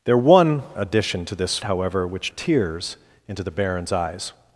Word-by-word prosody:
There 120 - +4
was 155 +2 +7 0.2
addition 100 -2 -1
to 105 - -8
this 90 -1 -1
however, 95 -1 -2
which 90 0 -5
tears 95 - -2 0.3
into 100 -1 -8
the 100 - -7
Baron's 90 -3 -4
eyes. 90 -3 -4
95 Hz, 160 wpm, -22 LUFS, 90-110 Hz, 0.3 s, was